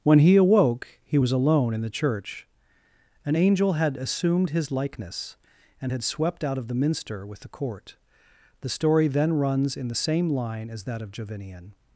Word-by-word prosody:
When 150 Hz, 0 st, +8 dB
he 175 Hz, +6 st, +8 dB
awoke 190 Hz, -, +5 dB, 0.2 s
he 145 Hz, -, +1 dB
was 125 Hz, -3 st, +3 dB
alone 130 Hz, -2 st, +2 dB
in 110 Hz, -, -4 dB
the 115 Hz, -, -5 dB
church. 115 Hz, -, -4 dB, 0.8 s
An 145 Hz, +2 st, 0 dB
angel 195 Hz, +2 st, +3 dB
had 155 Hz, -3 st, 0 dB
assumed 175 Hz, +7 st, 0 dB
his 160 Hz, -3 st, -2 dB
likeness, 130 Hz, -8 st, -6 dB, 0.4 s
and 130 Hz, -1 st, -5 dB
had 130 Hz, -2 st, -4 dB
swept 160 Hz, +5 st, -2 dB
out 135 Hz, -2 st, -2 dB
of 120 Hz, -, -8 dB
the 125 Hz, -, -6 dB
minster 125 Hz, -8 st, -2 dB
with 105 Hz, 0 st, -14 dB
the -, -, -16 dB
court. 120 Hz, -10 st, -9 dB, 0.6 s
The 130 Hz, -, -7 dB
story 155 Hz, +2 st, +3 dB
then 150 Hz, +3 st, +1 dB
runs 140 Hz, -2 st, 0 dB
in 125 Hz, -, -6 dB
the 120 Hz, -, -7 dB
same 165 Hz, +7 st, 0 dB
line 115 Hz, -5 st, -4 dB
as 115 Hz, -3 st, -10 dB
that 115 Hz, +1 st, -7 dB
of 105 Hz, -3 st, -11 dB
Jovinian. 100 Hz, -3 st, -12 dB
135 Hz, 185 wpm, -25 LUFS, 115-155 Hz, 0.8 s, When